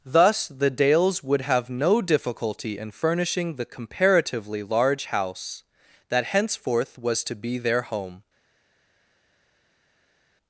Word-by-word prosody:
Thus 170 Hz, +10 st, +5 dB
the 140 Hz, -1 st, 0 dB
Dales 155 Hz, +8 st, +3 dB
would 140 Hz, 0 st, +1 dB
have 125 Hz, -2 st, 0 dB
no 160 Hz, -, +2 dB
difficulty 115 Hz, -, -2 dB
in 110 Hz, +1 st, -9 dB
furnishing 170 Hz, -, -1 dB
the 120 Hz, -, -4 dB
comparatively 120 Hz, -, 0 dB
large 125 Hz, +7 st, +1 dB
house 95 Hz, -2 st, -5 dB, 0.5 s
that 125 Hz, -1 st, +1 dB
henceforth 195 Hz, -, -1 dB
was 120 Hz, -1 st, 0 dB
to 120 Hz, -, -4 dB
be 120 Hz, +3 st, -5 dB
their 120 Hz, 0 st, +1 dB
home. 100 Hz, -4 st, -8 dB
125 Hz, 115 wpm, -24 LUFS, 115-165 Hz, 0.5 s, Thus